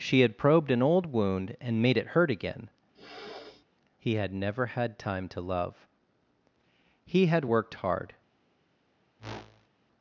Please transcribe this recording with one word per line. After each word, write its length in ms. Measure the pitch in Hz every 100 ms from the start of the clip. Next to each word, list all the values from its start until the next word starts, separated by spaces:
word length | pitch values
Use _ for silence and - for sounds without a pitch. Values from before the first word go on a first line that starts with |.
She 180 | - 131
had 140 | 120
probed 360 | - 143 160 143
an 100 | 120
old 240 | 135 180
wound 500 | 170 120 98 95 95 -
and 180 | 123 113
made 160 | 123
it 220 | 113 -
hurt 160 | 160 170
again. 400 | 107 90 - - _ _ _ - - - - - - _ _ _ _
He 180 | 120 107
had 180 | 95
never 320 | 98 101 110 123
had 320 | 123 120 110
time 320 | 107 95 92
to 100 | -
love. 460 | 90 90 90 - _ _ _ _ _ _ _ _ _ _ _ _ -
He 180 | 185
had 220 | 180 165
worked 320 | 131 113 107 -
hard. 400 | 92 90 92 - _ _ _ _ _ _ _ _ _ _ 107 110 107 107 110 _ _ _